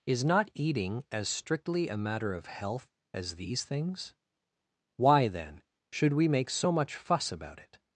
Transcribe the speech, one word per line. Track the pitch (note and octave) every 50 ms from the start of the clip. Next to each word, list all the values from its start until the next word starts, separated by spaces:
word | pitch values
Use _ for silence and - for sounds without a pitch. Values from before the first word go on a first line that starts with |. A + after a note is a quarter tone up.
| _
Is | - C3 A#2+ C3
not | D#3 F3 G3+ G#3+ - _
eating | - C#3+ D#3+ D3+ A#2 F#2 F#2 G#2+ B2 C#3 _
as | A#2+ G#2+ G2+ -
strictly | - - - - D#3 D#3 _ - E3+ F3 E3+
a | - G#2
matter | G#2 G#2 G#2 A2 A2 A2 G#2 F#2
of | E2+ D#2+
health | - - - G#2 G2 A#2 C3 - _ _ _ _ _ -
as | F#2+ F#2 F2 E2+
these | D#2+ F2+ - B2 B2+ -
things? | - C#3 C#3+ D#3 F3+ F#3 - - - _ _ _ _ _ _ _ _ _ _ _ _ _ _ _ _ _
Why, | - A#2+ C3+ D3 C#3+ C3
then, | G#2+ F2+ E2+ D#2+ D2+ D2+ E2 _ _ _ _ _ _
should | - - D#3 D3 C#3+
we | D3 E3
make | D#3+ C#3+ C3 C3 -
so | - - - F3+
much | E3+ D#3+ D3 - -
fuss | - - - F3 D#3 - -
about | F#2 D#2+ D#2 D2 - -
it? | - _ - _ _ _ _